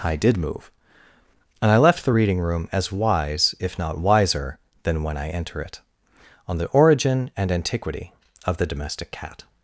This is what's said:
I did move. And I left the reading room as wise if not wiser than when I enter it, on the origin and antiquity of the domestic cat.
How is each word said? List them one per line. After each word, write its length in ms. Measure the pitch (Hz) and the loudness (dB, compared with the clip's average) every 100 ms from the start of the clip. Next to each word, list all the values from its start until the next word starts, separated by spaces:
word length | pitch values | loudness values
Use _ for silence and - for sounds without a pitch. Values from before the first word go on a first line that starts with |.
I 120 | 90 | -2
did 220 | 78 110 95 | 2 2 2
move. 340 | 78 - - _ _ _ _ _ _ _ _ _ | -4 -8 -14 _ _ _ _ _ _ _ _ _
And 100 | 110 | 4
I 60 | 110 | 6
left 280 | 156 - | 6 4
the 80 | - | 0
reading 280 | 113 107 92 | 2 2 2
room 280 | 85 85 82 | 0 -2 -2
as 200 | 95 - | -4 -4
wise 640 | 95 110 87 73 76 - - | -2 0 0 -2 -2 -2 -2
if 180 | 92 - | -6 -4
not 220 | 80 76 | -6 -2
wiser 580 | 90 107 95 71 67 - _ _ | 4 4 4 0 -6 -12 _ _
than 200 | - 80 | -4 -2
when 140 | 78 73 | -2 -4
I 120 | 76 | -6
enter 320 | 85 85 78 | -6 -6 -8
it, 200 | 73 - _ _ _ _ - _ - | -10 -14 _ _ _ _ -20 _ -6
on 100 | 85 | -4
the 100 | 85 | 2
origin 640 | 139 160 151 135 131 127 - | 6 6 6 2 0 -4 -4
and 160 | 92 | 0
antiquity 600 | 87 82 113 - - - _ _ _ - | 0 -2 -6 -6 -8 -12 _ _ _ -6
of 120 | 85 | -2
the 80 | 80 | -2
domestic 460 | 73 73 - - | -2 -6 -8 -12
cat. 320 | - 78 - - _ | -12 -14 -16 -20 _